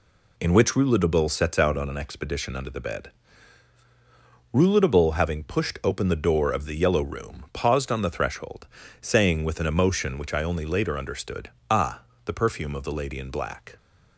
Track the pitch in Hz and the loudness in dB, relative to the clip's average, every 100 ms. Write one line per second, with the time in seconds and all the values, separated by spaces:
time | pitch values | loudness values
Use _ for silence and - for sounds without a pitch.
0 | _ _ _ _ 85 92 120 131 135 113 | _ _ _ _ 4 6 6 4 4 4
1 | 87 82 78 - 82 - 76 71 71 71 | 4 2 2 0 0 2 2 2 -4 -6
2 | 69 - 73 71 - 65 65 65 62 52 | -10 -10 -8 -6 -6 -8 -8 -8 -8 -8
3 | - _ _ - - - _ _ _ _ | -12 _ _ -20 -20 -20 _ _ _ _
4 | _ _ _ _ _ 120 185 208 190 95 | _ _ _ _ _ 4 4 6 6 6
5 | 80 78 80 76 - - 156 - 101 92 | 4 2 0 -2 -4 -4 -4 -2 -2 0
6 | 95 92 85 78 71 69 73 76 90 82 | 0 2 2 2 2 -2 -6 0 2 2
7 | 69 - - - - - 120 135 135 113 | -2 -8 -14 -16 -16 -2 2 2 2 -2
8 | 92 - 67 - - - - - - - | -2 -2 -4 -4 -12 -14 -18 -20 -20 -16
9 | - 113 98 80 78 82 80 82 92 90 | 2 4 4 2 0 -2 0 2 2 0
10 | 67 67 73 76 80 85 78 92 107 69 | -4 -6 -6 -4 -2 -4 -2 -2 -2 -4
11 | 67 71 - - - _ _ 107 67 - | -8 -10 -10 -12 -12 _ _ 0 0 -6
12 | _ _ - - 113 - 73 71 69 73 | _ _ -10 -2 -2 -2 -6 -6 -4 -4
13 | 71 67 65 64 55 50 - - _ _ | -6 -8 -6 -6 -6 -10 -18 -20 _ _
14 | _ | _